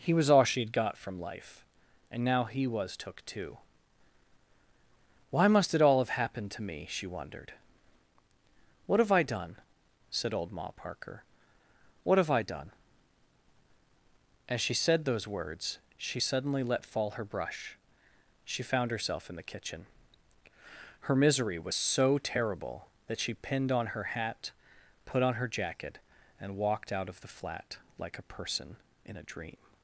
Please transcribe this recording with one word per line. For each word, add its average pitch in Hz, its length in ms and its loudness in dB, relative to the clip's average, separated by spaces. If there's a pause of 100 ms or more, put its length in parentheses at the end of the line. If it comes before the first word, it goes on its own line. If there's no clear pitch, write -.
He 165 120 2
was 151 160 6
all 135 120 12
she'd 117 300 0
got 110 240 0
from 95 240 -10
life, 92 400 -12 (500)
and 117 120 -4
now 127 220 2
he 123 200 -2
was 107 320 -2
took - 300 -12
too. 80 300 -10 (1700)
Why 175 180 4
must 208 280 6
it 156 60 6
all 139 180 10
have 127 100 0
happened 117 420 -4
to - 120 -8
me? 80 260 -6
she - 160 -6
wondered. 80 480 -10 (1300)
"What 196 120 4
have 214 120 4
I 185 100 8
done?" 95 360 -4 (520)
said - 240 -2
old 90 180 -2
Ma 92 200 -8
Parker. - 520 -12 (760)
"What 185 160 6
have 160 140 4
I 123 100 6
done?" 85 320 -8 (1800)
As 123 100 0
she - 140 -2
said 160 320 2
those 120 220 0
words 85 500 -6 (200)
she - 240 -6
suddenly 135 440 0
let 120 220 0
fall 107 260 -2
her 113 140 -8
brush. - 540 -6 (680)
She - 160 -8
found 123 300 0
herself 95 400 -4
in 90 40 -8
the 82 80 -10
kitchen. - 440 -12 (1120)
Her 139 140 2
misery 131 420 4
was 85 180 -4
so 131 440 2
terrible 101 720 -4 (180)
that 113 140 -4
she 120 120 -4
pinned 135 380 -2
on 120 160 2
her 104 280 -6
hat, 113 360 -6 (540)
put 127 180 0
on 127 120 2
her 123 120 -4
jacket 85 520 -6 (420)
and 98 160 -8
walked 104 340 0
out 95 180 -2
of - 120 -14
the - 80 -16
flat - 480 -10 (200)
like 87 220 -8
a - 100 -18
person - 480 -8 (280)
in 107 100 -10
a 78 80 -12
dream. - 320 -12 (280)